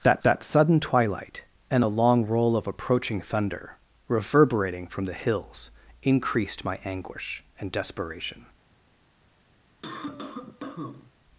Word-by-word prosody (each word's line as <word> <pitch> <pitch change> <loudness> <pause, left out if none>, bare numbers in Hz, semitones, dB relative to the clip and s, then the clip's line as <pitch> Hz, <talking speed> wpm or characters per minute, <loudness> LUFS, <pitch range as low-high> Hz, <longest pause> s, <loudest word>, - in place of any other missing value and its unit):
That - - +5
that - - +4
sudden 155 +1 +6
twilight 115 -10 0 0.3
and 125 -2 +4
a 120 - +4
long 115 +2 +4
roll 115 +1 +2
of 110 - -2
approaching 115 +1 -1
thunder, 100 +1 -5 0.3
reverberating 110 -6 +3
from 95 - -6
the 90 -2 -6
hills, 60 -5 -4 0.3
increased 125 -6 0
my 95 -1 -4
anguish 95 -2 -8 0.2
and - - -7
desperation. - - -5
110 Hz, 105 wpm, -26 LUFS, 95-125 Hz, 0.3 s, sudden